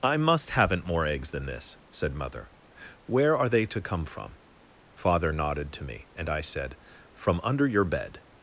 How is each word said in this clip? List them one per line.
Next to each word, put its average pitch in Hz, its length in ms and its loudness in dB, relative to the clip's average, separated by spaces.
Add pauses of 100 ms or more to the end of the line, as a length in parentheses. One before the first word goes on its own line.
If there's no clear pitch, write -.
"I 139 140 4
must 156 340 4
haven't 90 360 2
more 85 180 2
eggs 71 260 -4
than 69 160 -6
this?" 64 320 -10 (140)
said 76 220 -4
mother. 65 380 -8 (540)
"Where 143 320 4
are 127 120 2
they 110 180 4
to 107 140 -4
come 85 240 -4
from?" - 320 -12 (580)
Father 82 380 2
nodded 73 400 -2
to - 100 -12
me 60 320 -12
and 80 140 -6
I 78 120 -2
said: 69 360 -4 (360)
"From 87 300 0
under 139 240 2
your 104 180 4
bed!" 65 360 -6 (220)